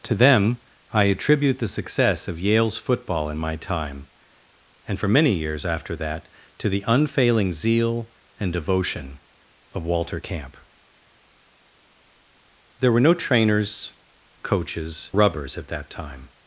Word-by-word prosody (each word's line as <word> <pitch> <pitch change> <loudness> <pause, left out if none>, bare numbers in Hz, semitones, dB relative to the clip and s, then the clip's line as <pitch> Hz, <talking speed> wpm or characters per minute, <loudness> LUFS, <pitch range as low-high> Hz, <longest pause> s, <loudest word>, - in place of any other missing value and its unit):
To 120 - -1
them 120 -1 +6 0.4
I 105 -2 +5
attribute 135 +7 +3
the 115 - -1
success - - 0
of 85 - -6
Yale's 110 +3 +2
football 115 - -2
in 75 - -6
my 80 0 -3
time, 75 -5 -6 0.8
and 100 - -4
for 100 - -1
many 140 +4 +5
years 75 -4 -4
after - - -3
that 80 -1 -6 0.3
to - - -1
the 100 +1 -2
unfailing 120 - +3
zeal 115 +6 0 0.3
and 95 -4 -2
devotion 85 -5 -2 0.5
of - - -6
Walter 85 0 -2
Camp. - - -9 2.2
"There 125 -2 +4
were 115 - +4
no 160 +7 +7
trainers, 110 - +2 0.5
coaches, 80 0 -4
rubbers 95 -9 +1
at - - -10
that - - -7
time. 70 -5 -11
100 Hz, 130 wpm, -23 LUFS, 80-115 Hz, 2.2 s, no